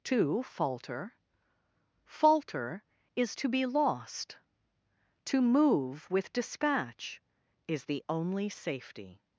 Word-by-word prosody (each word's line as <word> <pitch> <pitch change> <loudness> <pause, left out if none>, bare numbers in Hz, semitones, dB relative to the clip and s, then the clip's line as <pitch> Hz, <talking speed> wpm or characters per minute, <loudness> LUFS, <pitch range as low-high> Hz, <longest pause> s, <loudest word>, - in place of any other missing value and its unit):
To 230 - +2
falter 135 - -5 0.9
falter 280 - +2 0.3
is 245 -3 0
to 275 - -1
be 260 +1 +2
lost; 290 +4 -1 0.9
to 270 -2 +3
move 235 - +4
with 190 +1 0
dispatch 280 +4 -2 0.5
is 155 -4 -3
the 145 -2 -4
only 180 +6 -1
safety. 115 - -8
200 Hz, 95 wpm, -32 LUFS, -, 0.9 s, move